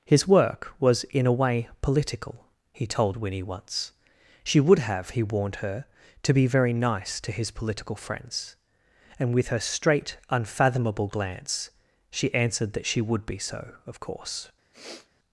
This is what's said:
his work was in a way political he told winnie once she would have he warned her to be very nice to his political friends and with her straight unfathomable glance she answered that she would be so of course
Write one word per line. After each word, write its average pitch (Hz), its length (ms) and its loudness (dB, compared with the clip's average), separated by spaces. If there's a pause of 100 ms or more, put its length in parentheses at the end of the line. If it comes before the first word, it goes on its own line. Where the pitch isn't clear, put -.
his - 240 4
work 180 520 4
was 127 260 4
in 127 220 0
a 123 40 6
way 120 380 0 (120)
political - 680 -2 (260)
he - 140 -6
told 107 300 0
winnie 95 280 -4
once - 480 -8 (520)
she - 160 4
would 170 200 8
have 101 320 -4
he 117 120 0
warned 101 320 -2
her 104 300 -8 (380)
to 143 100 2
be 131 140 6
very 123 260 4
nice 117 480 -2
to 113 100 -6
his 113 200 -4
political 107 440 -6
friends - 600 -10 (640)
and 120 140 0
with 123 160 2
her 120 100 0
straight - 580 0 (120)
unfathomable 120 760 2
glance - 680 -6 (380)
she - 240 -2
answered 117 400 0
that - 140 -6
she 123 140 0
would 110 260 -2
be 95 120 -8
so - 360 -10 (100)
of - 140 -14
course - 520 -10 (800)